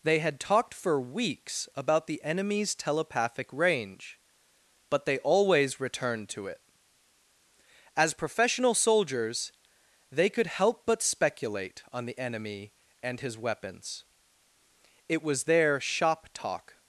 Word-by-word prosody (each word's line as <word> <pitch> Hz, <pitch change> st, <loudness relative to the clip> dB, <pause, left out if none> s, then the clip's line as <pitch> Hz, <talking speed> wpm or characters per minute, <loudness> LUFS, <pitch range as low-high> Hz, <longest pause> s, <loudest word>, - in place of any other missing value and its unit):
They 160 Hz, +1 st, +4 dB
had 155 Hz, -4 st, -2 dB
talked 210 Hz, -, +2 dB
for 170 Hz, -7 st, 0 dB
weeks 135 Hz, -, -4 dB
about 155 Hz, +4 st, +1 dB
the 155 Hz, -1 st, -6 dB
enemy's 195 Hz, +6 st, 0 dB
telepathic 135 Hz, -5 st, -2 dB
range, 130 Hz, -, 0 dB, 0.7 s
but 145 Hz, -, 0 dB
they 140 Hz, -2 st, +1 dB
always 165 Hz, -9 st, +4 dB
returned 120 Hz, -5 st, -4 dB
to -, -, -8 dB
it. -, -, -11 dB, 1.3 s
As 155 Hz, 0 st, +4 dB
professional 235 Hz, +10 st, +2 dB
soldiers, 135 Hz, -, +2 dB, 0.6 s
they 170 Hz, +9 st, +4 dB
could 230 Hz, 0 st, 0 dB
help 210 Hz, +5 st, +1 dB
but 225 Hz, -1 st, +2 dB
speculate 100 Hz, -, 0 dB
on 125 Hz, -1 st, -7 dB
the 125 Hz, -, -9 dB
enemy 110 Hz, -4 st, -7 dB, 0.3 s
and 125 Hz, 0 st, -5 dB
his 125 Hz, -5 st, -7 dB
weapons. 120 Hz, -, -7 dB, 1.0 s
It 160 Hz, -1 st, 0 dB
was 145 Hz, -4 st, 0 dB
their 155 Hz, -3 st, +5 dB
shop 160 Hz, +4 st, 0 dB
talk. -, -, -8 dB
150 Hz, 125 wpm, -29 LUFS, 125-180 Hz, 1.3 s, their